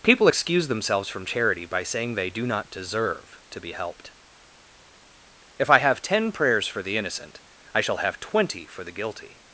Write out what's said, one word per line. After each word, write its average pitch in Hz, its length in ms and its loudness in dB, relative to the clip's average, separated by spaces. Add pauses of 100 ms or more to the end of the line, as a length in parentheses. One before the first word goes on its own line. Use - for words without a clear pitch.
People 226 240 6
excuse 170 440 2
themselves 104 400 -2
from 95 160 -8
charity 95 400 0
by 90 180 -4
saying 117 320 -4
they 95 140 -2
do 110 180 -4
not 107 240 -2
deserve 98 720 -4 (100)
to - 80 -12
be 85 140 -10
helped. 87 400 -10 (1500)
If 139 100 2
I 135 100 10
have 127 260 4
ten 220 280 0
prayers 120 360 2
for 101 160 -8
the 95 160 -2
innocent, - 420 -8 (320)
I 110 60 4
shall 104 180 0
have 95 220 -2
twenty 180 460 -2
for - 180 -14
the 87 80 -10
guilty. 101 520 -10 (100)